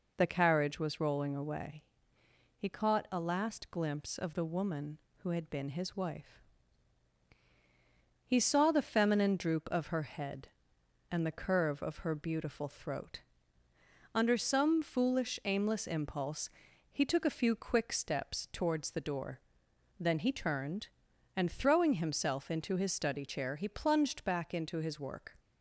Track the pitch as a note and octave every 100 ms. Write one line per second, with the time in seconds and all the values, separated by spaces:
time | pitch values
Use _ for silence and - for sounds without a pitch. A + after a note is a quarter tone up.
0 | _ - F3 - E3+ D#3 D3 - D#3 -
1 | D3+ C#3+ C#3+ C#3+ D3 D3+ D#3 D3+ _ _
2 | _ _ _ _ _ _ G3 - G#3+ G#3+
3 | - F3+ E3+ F3+ A3 - - F3 D#3+ D3
4 | - - D#3+ D#3 E3 F3 G3+ D3 D3 D3+
5 | _ _ F3+ E3+ D#3+ C#3+ C#3 C#3+ F#3 -
6 | F3+ D3+ - - - _ _ _ _ _
7 | _ _ _ _ _ _ _ _ _ _
8 | _ _ _ B3 - C#4+ D4+ D4+ - A3
9 | G#3 G#3 G3+ F#3+ E3+ D#3+ - F3 D3+ E3
10 | D3+ - C#3+ C#3 - _ _ _ _ _
11 | _ E3+ D#3+ - - F#3 D#3+ C#3+ D3+ -
12 | E3+ D3+ E3 D#3+ D3+ - D3 - - C#3
13 | - - _ _ _ _ _ _ _ _
14 | - A3+ A#3 A#3+ - C4+ D4+ D#4+ D4+ -
15 | B3 B3+ B3 - G3+ G3 G#3 G#3+ - D#3+
16 | D3 D3 C#3 D#3 - - - _ _ -
17 | C#4 E4+ D#4+ - A#3 A3 - A#3 - -
18 | - D3 - - - - F3 D#3+ - E3+
19 | D3 C#3 - B2+ _ _ _ _ _ _
20 | E3+ D#3+ G#3 - E3+ C#3 C#3 F#3+ - _
21 | _ _ _ - F3 - C4+ D#4+ E4 F#3
22 | E3 - D#3 C3+ - D#3+ - F#3 F#3+ -
23 | D3+ C#3 C#3 - C3 D3 G#3 - D4+ D4+
24 | C#4+ - - F3 D#3+ F3 D#3+ D#3+ D#3+ D3+
25 | C3+ - - - _ _